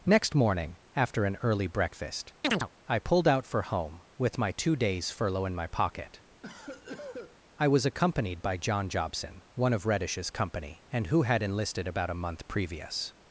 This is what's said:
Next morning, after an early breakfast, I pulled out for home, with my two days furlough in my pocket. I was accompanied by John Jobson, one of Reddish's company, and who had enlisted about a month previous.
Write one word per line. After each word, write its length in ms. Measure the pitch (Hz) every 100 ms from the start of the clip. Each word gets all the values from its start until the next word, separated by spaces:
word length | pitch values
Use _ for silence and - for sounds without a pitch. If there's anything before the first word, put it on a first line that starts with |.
Next 280 | 180 214 -
morning, 460 | 147 113 90 80 85 -
after 300 | - 123 -
an 120 | 98 98
early 240 | 120 104 95
breakfast, 680 | 101 87 - - - - - 285 208 123 - -
I 100 | 113
pulled 300 | - 175 160
out 160 | 135
for 160 | - 113
home, 440 | - 98 78 82 - -
with 220 | 123 -
my 140 | 104
two 220 | - 160
days 360 | 151 110 90 -
furlough 340 | - 104 95
in 100 | 95
my 120 | 90 82
pocket. 560 | - 95 - - - - - - - - - - - 587 - 185 - - -
I 120 | 147
was 160 | 139
accompanied 580 | 127 - 180 156 104 87
by 140 | 98 92
John 320 | 117 101 95
Jobson, 540 | 95 78 - - 95 -
one 180 | - 123
of 140 | 113 104
Reddish's 420 | 101 90 - 87
company, 540 | - 95 - 73 - -
and 160 | 120 90
who 160 | 160
had 200 | 120 117
enlisted 440 | 101 98 107 - 90
about 240 | 90 87
a 40 |
month 300 | 87 87 80 -
previous. 640 | 104 87 82 - - - - -